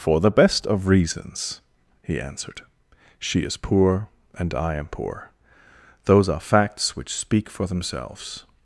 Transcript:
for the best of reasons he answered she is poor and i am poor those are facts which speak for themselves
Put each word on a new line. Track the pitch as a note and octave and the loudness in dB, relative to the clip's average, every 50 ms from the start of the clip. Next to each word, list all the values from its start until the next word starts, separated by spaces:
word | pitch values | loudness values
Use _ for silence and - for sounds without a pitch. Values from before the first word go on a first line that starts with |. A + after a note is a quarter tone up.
| - | 2
for | E2 D#2 D#2+ | 2 2 4
the | F2+ A2 | 4 4
best | - - F3 G3 - - - | 6 6 4 6 4 -2 -2
of | - G#2 G2 F#2 | -2 -2 0 4
reasons | F#2+ F#2+ F#2+ E2+ D#2+ - - - - - - - - - - _ _ _ _ _ _ _ _ | 4 4 4 4 2 -4 -10 -12 -14 -12 -10 -10 -10 -10 -14 _ _ _ _ _ _ _ _
he | _ - E2+ A#1+ | _ -6 -6 -6
answered | B1+ C#2 C2+ - - - - - - _ _ _ _ _ _ _ _ _ _ _ | -6 -8 -12 -12 -14 -14 -14 -18 -20 _ _ _ _ _ _ _ _ _ _ _
she | - - - F2+ | -10 -2 -2 -2
is | C#2+ C#2 - | -2 -2 -8
poor | - - - G2+ G2 F#2+ F#2 F#2 F#2+ G#2+ - _ _ _ _ - | -8 -4 0 4 4 4 4 4 0 -4 -8 _ _ _ _ -8
and | - F2+ E2 | -6 -4 -4
i | - B1 D#2+ E2 D#2 | -2 -2 -2 -2 -4
am | D2+ D2 | -4 -6
poor | D2+ - - G#1 G1+ - - - - _ _ _ _ _ _ _ _ _ - - - _ _ _ | -8 -8 -8 -8 -8 -8 -10 -14 -20 _ _ _ _ _ _ _ _ _ -20 -20 -20 _ _ _
those | - G2 G2+ G2 | 6 6 6 6
are | F#2 D2+ D#2 | 2 -2 -4
facts | - - - G#2+ G#2 G2+ - - - - - | 0 2 4 4 4 2 -2 -6 -6 -6 -6
which | - - - - | -8 -10 -10 -10
speak | - - _ A2 G#2+ G#2+ - | -10 -2 _ 0 0 0 -2
for | - - G2 | -6 -6 -4
themselves | F2+ F#2 F2+ E2+ - - C2+ A#1+ - - - - - - - - _ _ _ _ | -4 -2 -4 -4 -6 -8 -8 -10 -10 -14 -16 -14 -14 -14 -14 -18 _ _ _ _